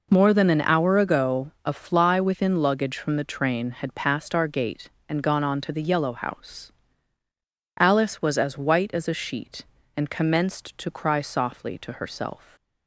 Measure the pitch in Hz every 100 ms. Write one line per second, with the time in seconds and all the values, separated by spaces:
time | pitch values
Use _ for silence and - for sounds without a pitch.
0 | _ 185 202 208 190 151 - 160 175 196
1 | 196 151 131 131 143 _ - 143 - 170
2 | 170 185 190 190 190 180 143 135 139 -
3 | - 151 143 - 135 120 120 123 135 -
4 | 143 147 - 170 160 139 113 - - _
5 | - 151 147 147 143 139 - 151 156 180
6 | 139 117 - - - - - _ _ _
7 | _ _ _ _ _ _ _ - 180 214
8 | 220 - 156 139 139 143 139 170 202 170
9 | 165 160 - 120 - - - _ _ -
10 | 147 - 160 165 185 - - - 170 -
11 | 160 151 143 - 123 - 117 87 - -
12 | 95 - 110 - - _ _ _